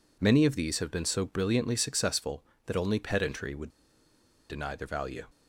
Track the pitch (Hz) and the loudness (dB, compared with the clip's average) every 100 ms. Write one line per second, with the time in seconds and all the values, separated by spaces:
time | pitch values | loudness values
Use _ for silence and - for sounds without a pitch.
0 | _ _ 101 135 151 139 80 - 85 87 | _ _ 6 8 6 4 -2 -2 -2 -2
1 | 82 - 95 - 95 120 - 117 - - | -2 -2 -2 0 2 2 0 -2 -2 0
2 | - - - 71 _ _ - 90 92 107 | 0 -2 -4 -8 _ _ -4 -2 0 0
3 | - 101 82 67 69 71 76 _ _ _ | 0 0 0 -4 -8 -8 -10 _ _ _
4 | _ _ _ _ - 73 71 71 - 73 | _ _ _ _ -12 -8 -6 -6 -6 -4
5 | 67 64 - _ | -4 -8 -14 _